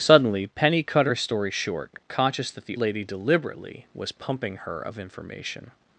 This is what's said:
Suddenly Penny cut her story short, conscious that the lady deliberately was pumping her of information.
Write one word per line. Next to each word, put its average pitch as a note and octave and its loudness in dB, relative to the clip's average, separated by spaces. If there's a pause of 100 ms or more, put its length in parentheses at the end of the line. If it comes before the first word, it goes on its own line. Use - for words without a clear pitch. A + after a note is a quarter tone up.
Suddenly A2+ 6
Penny D#3 2
cut D3 2
her B2+ 2
story G#2 -2
short, D#2+ -4 (180)
conscious C3 0
that - -16
the G#2 -8
lady G#2+ 0
deliberately G2 -2 (100)
was G2 -8
pumping G#2+ -6
her E2+ -6
of G#2+ -8
information. - -12 (280)